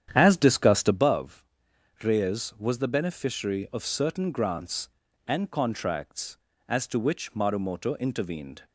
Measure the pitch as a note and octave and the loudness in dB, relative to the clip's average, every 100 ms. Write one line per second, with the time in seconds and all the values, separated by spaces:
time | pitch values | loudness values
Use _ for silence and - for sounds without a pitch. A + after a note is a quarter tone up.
0 | - B2+ F3+ F3+ C#3 - A#2 G2+ - F#2+ | 2 6 6 8 6 8 6 6 2 2
1 | C#3+ F2 C#2 - _ _ _ _ _ _ | 2 2 -4 -16 _ _ _ _ _ _
2 | A2+ A2 F#2 G#2+ - G#2 A2 A#2+ B2+ C#3 | 0 2 0 -4 -8 -6 -4 -2 -2 -2
3 | F3 - C3+ - G#2 G2 G2 A2+ - - | -2 -4 -6 -4 -4 -4 -4 -8 -6 -2
4 | D3 - F#3 C3+ G2+ E2+ F2 - - _ | -2 -2 -4 -2 -2 -4 -8 -10 -10 _
5 | _ _ - D3 G3 D3+ A#2+ A2 G2 D#2 | _ _ -6 -4 -2 -2 -2 -2 -4 -4
6 | D2 - - - _ _ - B2 - A#2+ | -8 -14 -14 -16 _ _ -4 -4 -2 -2
7 | A#2+ E3+ - G#2+ G#2 G2+ F#2+ F2+ A#2 D3 | -2 -4 -8 -2 0 0 -4 -4 -6 -4
8 | C3 B2 F2+ D#2+ C#2 - - | -4 -4 -6 -8 -10 -16 -20